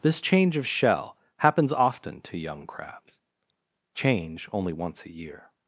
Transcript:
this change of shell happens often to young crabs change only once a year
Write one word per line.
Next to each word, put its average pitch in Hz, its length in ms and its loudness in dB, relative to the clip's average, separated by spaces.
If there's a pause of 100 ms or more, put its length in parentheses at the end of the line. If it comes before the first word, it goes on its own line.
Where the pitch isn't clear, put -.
this 160 200 2
change 185 380 4
of 135 80 -2
shell 107 520 0 (220)
happens 151 340 4
often - 480 0
to - 160 -12
young 76 300 -8
crabs - 540 -16 (720)
change 85 580 -2
only 92 200 -2
once - 320 -6
a 85 60 -18
year 82 400 -16 (180)